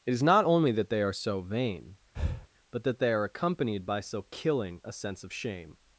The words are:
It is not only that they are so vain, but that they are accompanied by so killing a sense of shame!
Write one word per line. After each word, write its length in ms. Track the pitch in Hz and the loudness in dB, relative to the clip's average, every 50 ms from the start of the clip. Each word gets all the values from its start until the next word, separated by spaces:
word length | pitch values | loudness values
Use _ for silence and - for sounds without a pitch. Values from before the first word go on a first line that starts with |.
| _ | _
It 80 | 123 127 | 0 0
is 100 | 117 135 | 2 4
not 220 | 160 185 214 196 | 6 6 6 6
only 280 | 160 170 170 160 135 | 6 6 6 6 4
that 180 | 110 110 101 - | 4 2 2 2
they 120 | 113 107 | 2 2
are 120 | 101 98 95 | 2 2 0
so 280 | - - 113 101 95 | -2 -4 -2 -2 -2
vain, 540 | 92 92 107 117 127 117 92 78 57 85 98 _ _ _ _ - 76 - - - - _ _ _ _ _ | -4 -4 -2 -2 -2 -2 -4 -6 -12 -18 -20 _ _ _ _ -2 -2 -2 -2 -4 -10 _ _ _ _ _
but 140 | - 120 - | -8 -2 -2
that 160 | 135 117 - | -2 0 2
they 140 | 135 120 113 | 2 2 2
are 100 | 107 104 | 2 0
accompanied 640 | 101 _ - 170 175 180 - 143 117 104 98 92 | -2 _ -2 -2 -2 0 0 -2 -2 -2 -4 -4
by 140 | 101 101 104 | -4 -4 -4
so 240 | 98 - - 104 - _ | -4 -6 -8 -8 -8 _
killing 480 | - - - 160 151 127 104 90 87 85 - | -16 -4 0 0 0 0 -2 -4 -8 -10 -12
a 80 | 104 | -14
sense 320 | - - - 104 95 - - | -12 -8 -8 -8 -8 -8 -12
of 100 | 92 | -12
shame! 460 | - - - 120 98 90 82 80 - _ _ _ _ | -12 -8 -8 -8 -8 -8 -12 -16 -20 _ _ _ _